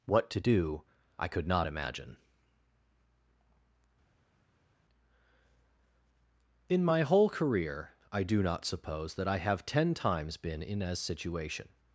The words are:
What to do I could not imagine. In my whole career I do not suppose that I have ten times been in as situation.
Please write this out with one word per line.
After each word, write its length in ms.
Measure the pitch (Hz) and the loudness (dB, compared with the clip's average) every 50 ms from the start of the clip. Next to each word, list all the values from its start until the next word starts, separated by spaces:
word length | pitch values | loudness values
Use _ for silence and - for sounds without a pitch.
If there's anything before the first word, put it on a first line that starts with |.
| _ | _
What 240 | - 98 113 - - | 4 2 2 2 2
to 80 | - | -6
do 460 | 95 90 117 117 95 85 78 78 76 - _ _ _ _ _ _ | 0 2 4 4 4 4 0 -2 -6 -10 _ _ _ _ _ _
I 100 | - 78 | -8 -8
could 200 | 90 - 90 78 | -4 -4 -4 -2
not 200 | 85 92 87 82 | 0 0 0 0
imagine. 520 | 80 73 78 71 64 - - 67 60 - _ _ _ _ _ _ _ _ _ _ _ _ _ _ _ _ _ _ _ _ _ _ _ _ _ _ _ _ _ _ _ _ _ _ _ _ _ _ _ _ _ _ _ _ _ _ _ _ _ _ _ _ _ _ _ _ _ _ _ _ _ _ _ _ _ _ _ _ _ _ _ _ _ _ _ _ _ _ _ _ _ _ _ _ _ _ _ _ _ _ _ | 0 -4 -6 -6 -6 -8 -10 -14 -14 -18 _ _ _ _ _ _ _ _ _ _ _ _ _ _ _ _ _ _ _ _ _ _ _ _ _ _ _ _ _ _ _ _ _ _ _ _ _ _ _ _ _ _ _ _ _ _ _ _ _ _ _ _ _ _ _ _ _ _ _ _ _ _ _ _ _ _ _ _ _ _ _ _ _ _ _ _ _ _ _ _ _ _ _ _ _ _ _ _ _ _ _
In 160 | 185 185 180 | 2 4 4
my 180 | 165 160 160 | 4 4 4
whole 280 | 156 131 180 202 214 208 | 4 6 6 6 6 4
career 640 | - - 165 143 120 92 82 76 71 73 73 - _ _ _ _ | 2 0 0 2 2 2 0 -2 -6 -8 -10 -12 _ _ _ _
I 100 | - 101 | -2 -2
do 200 | 98 92 110 104 | 0 2 4 4
not 220 | 95 87 85 - - | 4 2 0 0 -4
suppose 520 | - - 85 - - 78 78 80 80 - | -8 -8 -6 -6 -6 -6 -4 -6 -6 -6
that 100 | - 92 | -4 -2
I 120 | 95 98 90 | -2 -2 -2
have 280 | 82 101 101 92 - | 0 -2 -2 -2 -4
ten 280 | - - 147 160 170 160 | -2 0 0 2 2 0
times 420 | - - 110 90 80 76 78 - | 0 0 0 0 0 -4 -8 -10
been 260 | - - 85 78 78 | -8 -6 -6 -6 -6
in 180 | 82 - 104 101 | -6 -6 -4 -4
as 200 | 98 90 90 - | -2 -4 -4 -6
situation. 680 | - - 87 - - 87 85 82 80 76 - - - - _ _ _ _ | -4 -6 -6 -6 -6 -6 -6 -6 -6 -8 -8 -10 -12 -14 _ _ _ _